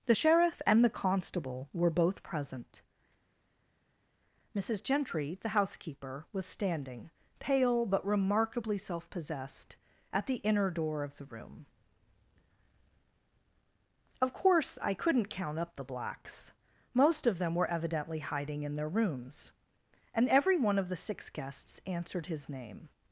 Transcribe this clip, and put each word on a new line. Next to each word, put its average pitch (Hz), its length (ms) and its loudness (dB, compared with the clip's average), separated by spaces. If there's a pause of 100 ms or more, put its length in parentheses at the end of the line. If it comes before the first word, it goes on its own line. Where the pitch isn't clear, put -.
The 226 80 8
sheriff 330 500 4
and 226 200 6
the 233 80 4
constable 151 800 -2
were 170 160 4
both 170 320 2
present, - 600 -8 (1700)
Missus 202 260 -2
Gentry, 185 640 -2
the 214 80 -4
housekeeper, 156 840 -4
was 190 140 -4
standing, 151 640 -4 (300)
pale 247 440 4
but 196 220 0
remarkably 208 720 0
self 170 320 -6
possessed, 143 680 -6 (380)
at 208 120 0
the 262 100 0
inner 208 340 2
door 156 340 -2
of 143 120 -10
the 139 100 -12
room. 120 400 -14 (2500)
Of 254 100 0
course - 480 4
I 196 140 0
couldn't 254 360 2
count 156 300 -4
up 165 160 -4
the 131 100 -8
blacks. - 680 -8 (420)
Most 277 320 4
of 190 120 2
them 170 180 0
were 175 140 2
evidently 160 500 -2
hiding 147 420 -4
in 147 140 -4
their 151 120 -2
rooms. 160 600 -2 (640)
And 240 140 4
every 311 300 6
one 208 200 2
of 185 100 -2
the 180 80 0
six - 320 -6
guests - 560 -8
answered 175 420 -4
his 151 220 -6
name. 127 420 -10 (200)